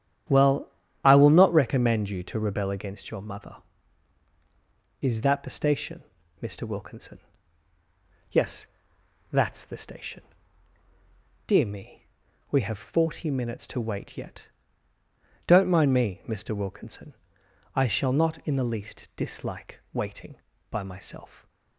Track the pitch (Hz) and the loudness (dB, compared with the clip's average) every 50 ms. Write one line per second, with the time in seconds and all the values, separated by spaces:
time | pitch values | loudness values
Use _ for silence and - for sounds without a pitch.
0 | _ _ _ _ _ - 139 135 139 139 135 - 294 - _ _ _ _ _ _ | _ _ _ _ _ 2 4 6 6 4 4 0 -4 -12 _ _ _ _ _ _
1 | - 135 139 143 143 147 151 170 190 - 170 160 131 - - 131 123 120 113 110 | 6 8 8 10 10 10 10 8 8 8 6 2 2 4 0 2 2 2 2 2
2 | 104 98 104 92 87 - - 110 107 104 98 107 101 98 101 95 - 98 101 - | 0 -2 -4 -6 -6 -4 -4 -2 -2 -2 -2 -2 -2 -2 -2 -4 -6 -8 -8 -8
3 | - - 117 98 101 107 101 101 - - - - _ _ _ _ _ _ _ _ | -10 -8 -10 -10 -8 -10 -10 -10 -12 -14 -18 -18 _ _ _ _ _ _ _ _
4 | _ _ _ _ _ _ _ _ _ _ _ _ _ _ _ _ _ _ _ _ | _ _ _ _ _ _ _ _ _ _ _ _ _ _ _ _ _ _ _ _
5 | - 131 113 110 110 139 143 143 - 127 - - - 151 147 - - - - - | -4 -2 -2 0 0 0 0 0 -2 -4 -2 0 2 0 0 0 -2 -10 -10 -14
6 | - _ _ _ _ _ _ _ - - - - 120 107 107 101 - - - 110 | -16 _ _ _ _ _ _ _ -8 -6 -6 -6 -6 -6 -6 -8 -8 -12 -10 -10
7 | - - - - _ _ _ _ _ _ _ _ _ _ _ _ _ _ _ _ | -10 -10 -10 -16 _ _ _ _ _ _ _ _ _ _ _ _ _ _ _ _
8 | _ _ _ _ _ _ - 170 117 - - - - _ _ _ _ _ _ _ | _ _ _ _ _ _ 0 0 0 2 -6 -8 -10 _ _ _ _ _ _ _
9 | _ _ _ _ _ _ - 135 117 101 - - - _ - - - - - - | _ _ _ _ _ _ 0 0 0 0 -2 -8 -8 _ -6 -6 -6 -6 -8 -12
10 | - - - - - _ _ _ _ _ _ _ _ _ _ _ _ _ _ _ | -12 -12 -12 -12 -18 _ _ _ _ _ _ _ _ _ _ _ _ _ _ _
11 | _ _ _ _ _ _ _ _ _ - 214 175 123 101 104 101 - - - - | _ _ _ _ _ _ _ _ _ 2 4 4 4 2 -4 -10 -12 -16 -20 -20
12 | _ _ _ _ _ _ _ _ _ _ - 139 101 104 107 - - - - 165 | _ _ _ _ _ _ _ _ _ _ 0 0 0 0 -6 -8 -8 -2 0 0
13 | 165 165 - - - 156 139 131 120 117 117 - - - - 127 113 110 101 101 | 0 0 -2 -6 -4 -4 -2 -2 -4 -4 -6 -8 -8 -6 -4 -4 -2 -2 -4 -6
14 | - - - - 120 - _ - - - _ _ _ _ _ _ _ _ _ _ | -6 -10 -12 -12 -12 -12 _ -20 -20 -20 _ _ _ _ _ _ _ _ _ _
15 | _ _ _ _ _ _ _ _ _ - 170 185 190 180 180 165 151 139 131 127 | _ _ _ _ _ _ _ _ _ 4 6 6 6 4 2 2 4 4 2 2
16 | 123 104 92 - - - 110 101 - - 110 101 101 95 - - - 107 - - | 0 0 -4 -8 -8 -8 -6 -6 -4 -6 -4 -4 -4 -6 -8 -12 -10 -10 -10 -10
17 | 143 151 - _ _ _ _ _ _ _ _ _ _ _ _ 139 135 117 - - | -12 -18 -20 _ _ _ _ _ _ _ _ _ _ _ _ -2 0 0 0 0
18 | 151 131 131 147 165 160 160 - - 160 139 135 127 120 117 107 101 - - - | 0 0 2 2 0 0 -2 -6 -6 -4 -2 -2 -2 -2 -4 -6 -8 -10 -12 -12
19 | - - _ - - 127 - - - 113 92 - - - - - _ _ - 123 | -14 -14 _ -6 -4 -4 -4 -4 -6 -8 -8 -8 -14 -18 -20 -20 _ _ -4 -4
20 | 110 104 - - - - 135 _ _ _ _ _ _ _ - 107 95 98 92 92 | -4 -4 -6 -14 -16 -16 -18 _ _ _ _ _ _ _ -8 -6 -6 -6 -10 -8
21 | - - - - - - - - - _ _ _ _ _ _ | -8 -8 -8 -10 -16 -18 -20 -20 -20 _ _ _ _ _ _